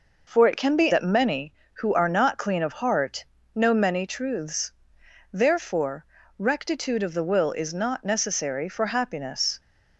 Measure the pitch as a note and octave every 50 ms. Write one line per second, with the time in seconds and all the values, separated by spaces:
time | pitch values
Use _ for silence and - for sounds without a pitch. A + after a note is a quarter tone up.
0 | _ _ _ _ _ - - A#3 A#3 G#3+ - - - C#4 D4+ D4+ E4 D4 F3+ -
1 | - F3+ G3 A#3 C4 A3+ D3+ C3+ C#3+ D#3 _ _ _ _ _ - A#3 G#3+ G3 F3
2 | F3 F3 E3+ G3 B3 C#4 - - - G#3 F#3+ F3 D#3+ D3+ - - B3 B3+ G#3+ D3+
3 | C#3 C3+ - - - _ _ _ _ _ _ A3 A3+ A#3 A#3 A3 G#3 F#3 F3+ F3+
4 | F#3+ - - - B3+ C4+ B3 F3+ D#3 D3+ D#3 - - - _ _ _ _ _ _
5 | - - - - - _ - F#3 A3+ C#4+ E4+ E4+ - - - E3 D3 C3+ C3+ D#3
6 | _ _ _ - - _ _ - G3 A#3 D4 C#4+ - - D#4+ C4+ - C4+ A#3+ A3+
7 | G3+ F3+ D#3 E3+ E3 E3 G3+ G3 E3 D3 - - D#3+ D3+ E3+ F3+ G#3 A#3+ C4 -
8 | - F#3+ A3 G#3+ - G#3+ - - D#3 C#3+ C3 C3+ D3+ F#3 - - A3 G#3 A3 B3
9 | B3 B3 - D3 C#3 C3 C#3 - - - - - _ _ _ _ _ _ _